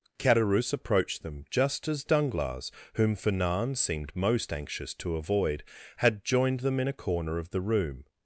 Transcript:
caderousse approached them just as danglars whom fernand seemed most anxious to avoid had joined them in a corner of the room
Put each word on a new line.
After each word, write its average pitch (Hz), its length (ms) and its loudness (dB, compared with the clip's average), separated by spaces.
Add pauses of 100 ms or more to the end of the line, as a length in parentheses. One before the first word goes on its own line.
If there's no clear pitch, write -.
(180)
caderousse 113 560 4
approached - 500 0
them 73 260 -8
just - 380 0
as 151 160 -2
danglars 87 680 0 (220)
whom 107 220 2
fernand 98 640 0
seemed 76 380 -4
most 104 380 0
anxious 73 420 -8
to 85 200 -4
avoid 80 480 0 (340)
had 110 260 0
joined 131 380 2
them 135 180 0
in 131 80 -2
a 135 60 -4
corner 85 440 -2
of 82 120 -6
the 92 120 -2
room 90 440 -2 (200)